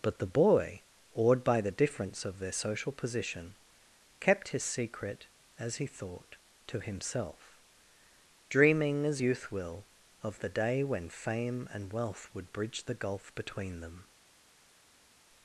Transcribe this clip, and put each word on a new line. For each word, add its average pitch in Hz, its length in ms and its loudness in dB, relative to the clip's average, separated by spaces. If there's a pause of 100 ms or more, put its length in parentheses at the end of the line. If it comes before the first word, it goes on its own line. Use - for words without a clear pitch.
But - 180 -2
the 104 80 0
boy, 107 540 6 (320)
awed 120 300 6
by 117 180 4
the 101 100 0
difference 101 540 0
of 98 140 -6
their 95 120 -4
social 107 400 -2
position, 107 640 -6 (640)
kept - 300 4
his 131 140 -2
secret, - 640 -6 (320)
as 117 160 -4
he 143 100 -4
thought, - 520 -12 (280)
to - 140 -6
himself; 95 840 -6 (880)
dreaming, 147 560 6
as 147 160 0
youth 127 320 0
will, 92 380 -8 (340)
of 107 160 -6
the 104 100 -6
day 120 360 0
when 95 240 -4
fame 120 640 -4
and 101 180 -8
wealth 110 420 -6
would 92 200 -10
bridge 110 320 -4
the 123 100 -4
gulf 98 400 -6
between 92 460 -8
them. 85 240 -14 (1400)